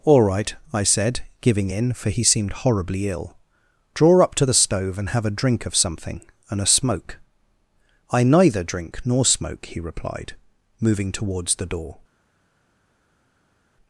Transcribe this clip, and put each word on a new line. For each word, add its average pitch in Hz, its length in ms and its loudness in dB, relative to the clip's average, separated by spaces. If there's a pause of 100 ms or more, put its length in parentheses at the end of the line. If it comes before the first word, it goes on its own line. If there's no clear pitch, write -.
"All 143 200 6
right," 101 320 0 (180)
I 104 100 -2
said, 110 380 0 (200)
giving 104 280 2
in 113 240 -2
(for - 180 -4
he 113 140 -2
seemed 101 400 -2
horribly 98 460 0
ill). 80 260 -8 (580)
"Draw 175 300 6
up - 120 0
to 143 100 2
the 131 100 0
stove 95 420 0
and 101 140 -6
have 113 160 0
a 107 60 0
drink 117 340 0
of 90 100 -6
something 82 460 -4 (280)
and 101 120 -4
a 95 60 -2
smoke." - 500 -2 (920)
"I 123 100 2
neither 127 400 4
drink 85 420 -8
nor 123 220 2
smoke," - 400 -4
he - 140 -10
replied, - 540 -10 (460)
moving 101 320 0
towards 92 440 -6
the 95 100 -8
door. 85 320 -10 (1900)